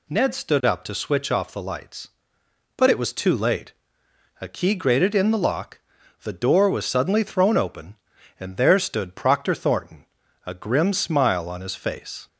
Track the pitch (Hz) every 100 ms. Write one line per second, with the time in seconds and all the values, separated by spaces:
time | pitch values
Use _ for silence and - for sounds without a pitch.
0 | _ 160 262 - - 143 120 90 - 101
1 | - 139 - 107 90 104 92 80 - -
2 | - _ _ _ _ _ _ - 254 120
3 | 123 - 190 120 113 104 - _ _ _
4 | _ _ _ _ 92 - 180 196 139 123
5 | 196 202 208 220 143 85 98 - _ _
6 | _ _ 110 95 120 175 202 123 - 127
7 | 151 214 208 - 196 202 95 80 80 107
8 | _ _ - _ 95 92 135 190 - 113
9 | 92 - 127 143 - 175 147 113 - 78
10 | _ _ _ _ - 90 104 131 185 190
11 | - 151 123 90 87 90 92 - 110 80
12 | - - -